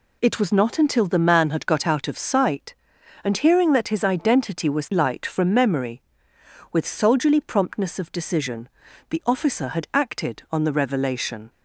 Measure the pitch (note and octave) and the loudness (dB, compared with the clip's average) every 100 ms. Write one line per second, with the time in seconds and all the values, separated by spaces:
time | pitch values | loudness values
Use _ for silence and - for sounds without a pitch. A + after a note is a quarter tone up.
0 | _ _ B3 - G3+ G3 A3+ - D4+ B3 | _ _ 0 0 0 2 2 2 2 2
1 | F#3+ F3 E3+ E3+ D#3 D#3 - D3+ F3 D3+ | 0 2 4 4 2 -2 -2 -2 0 -2
2 | - - - C4+ B3 C#3 - - _ _ | -4 -8 -2 0 0 -2 -10 -20 _ _
3 | _ - G3+ F3+ D#4 F4+ E4+ C#4 - G#3+ | _ -6 -4 2 4 4 4 2 0 -2
4 | G3 F#3 G#3+ B3+ B3 F3 D#3 D3 - F#3 | 0 0 2 2 2 -4 -2 -2 -2 0
5 | C#3 B2 - - F3+ A3+ B3 D3+ B2 A#2 | 0 -2 -6 -2 2 2 2 0 -4 -10
6 | _ _ _ _ _ - - E3 - - | _ _ _ _ _ -20 -4 -4 -2 0
7 | G#3+ B3+ D4+ D4 - G#3+ F#3 - F#3 - | 2 4 2 2 2 -2 0 -4 -6 -6
8 | E3+ F3 - E3+ C#3 A#2 A#2+ _ - - | -8 -8 -4 -4 -4 -8 -12 _ -20 -20
9 | _ D#3+ - B3+ C#4+ - C3 E3 - C#4 | _ -4 -2 0 -2 -2 -4 -4 -2 -4
10 | C4 - C3+ A2+ _ D#3 D#3 D3 C3+ C3+ | -2 -6 -6 -8 _ -2 0 0 -2 0
11 | C3+ B2+ - A2 A2+ _ | -2 -4 -6 -10 -14 _